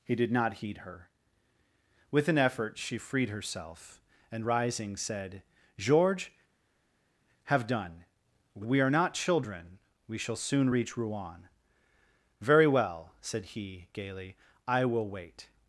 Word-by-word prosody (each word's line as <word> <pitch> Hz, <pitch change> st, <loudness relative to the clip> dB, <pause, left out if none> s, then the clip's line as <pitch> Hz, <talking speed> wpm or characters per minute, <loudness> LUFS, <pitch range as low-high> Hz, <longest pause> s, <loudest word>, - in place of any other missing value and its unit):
He 120 Hz, -, -1 dB
did 120 Hz, -1 st, +1 dB
not 120 Hz, -2 st, +2 dB
heed 105 Hz, -2 st, -9 dB
her. 90 Hz, -1 st, -16 dB, 1.0 s
With 150 Hz, +1 st, +2 dB
an 170 Hz, -3 st, +4 dB
effort, 130 Hz, -5 st, +2 dB
she 120 Hz, -, -5 dB
freed 130 Hz, +1 st, -1 dB
herself 95 Hz, -6 st, -9 dB, 0.3 s
and 115 Hz, 0 st, -7 dB
rising, 120 Hz, -3 st, -1 dB
said: 95 Hz, -3 st, -6 dB, 0.3 s
"Georges, 175 Hz, -, +4 dB, 1.2 s
have 140 Hz, -5 st, +2 dB
done. 90 Hz, -9 st, -5 dB, 0.5 s
We 125 Hz, +7 st, +1 dB
are 135 Hz, 0 st, +4 dB
not 170 Hz, +5 st, +3 dB
children, 105 Hz, -, -2 dB, 0.3 s
we 110 Hz, -1 st, -7 dB
shall 115 Hz, +1 st, -4 dB
soon 130 Hz, +4 st, +2 dB
reach 120 Hz, -1 st, 0 dB
Rouen." 95 Hz, -6 st, -7 dB, 0.9 s
"Very 155 Hz, +2 st, +8 dB
well," 90 Hz, -, +1 dB
said 115 Hz, -1 st, -6 dB
he, 95 Hz, -5 st, -12 dB
gaily, 95 Hz, -2 st, -11 dB, 0.3 s
"I 125 Hz, +1 st, +3 dB
will 115 Hz, -3 st, 0 dB
wait." 90 Hz, -4 st, -13 dB
110 Hz, 130 wpm, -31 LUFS, 95-130 Hz, 1.2 s, Very